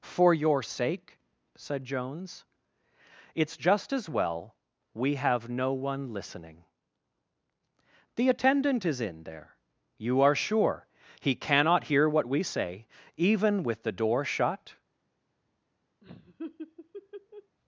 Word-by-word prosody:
"For 180 Hz, -1 st, +4 dB
your 150 Hz, -4 st, +2 dB
sake," -, -, -5 dB, 0.4 s
said 140 Hz, -2 st, -7 dB
Jones, 135 Hz, +8 st, -7 dB, 0.9 s
"it's 160 Hz, 0 st, -1 dB
just 200 Hz, +8 st, +1 dB
as 250 Hz, -10 st, -3 dB
well 85 Hz, -, -3 dB, 0.4 s
we 135 Hz, +5 st, 0 dB
have 125 Hz, -4 st, 0 dB
no 130 Hz, +2 st, -1 dB
one 135 Hz, -1 st, -4 dB
listening, 85 Hz, -5 st, -12 dB, 1.5 s
the 250 Hz, +3 st, +2 dB
attendant 265 Hz, -1 st, +3 dB
is 155 Hz, -7 st, -1 dB
in 85 Hz, -9 st, -6 dB
there 80 Hz, -1 st, -15 dB, 0.4 s
you 125 Hz, +4 st, -1 dB
are 140 Hz, +1 st, +6 dB
sure 215 Hz, +8 st, +1 dB, 0.4 s
he 140 Hz, -5 st, +2 dB
cannot 150 Hz, +5 st, +3 dB
hear 145 Hz, +1 st, +5 dB
what 155 Hz, -2 st, +2 dB
we 140 Hz, +6 st, 0 dB
say, 105 Hz, -, -5 dB, 0.3 s
even 205 Hz, +2 st, +3 dB
with 115 Hz, -5 st, -3 dB
the 110 Hz, -, -2 dB
door 110 Hz, +7 st, 0 dB
shut?" -, -, -2 dB
140 Hz, 110 wpm, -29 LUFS, 120-175 Hz, 1.5 s, are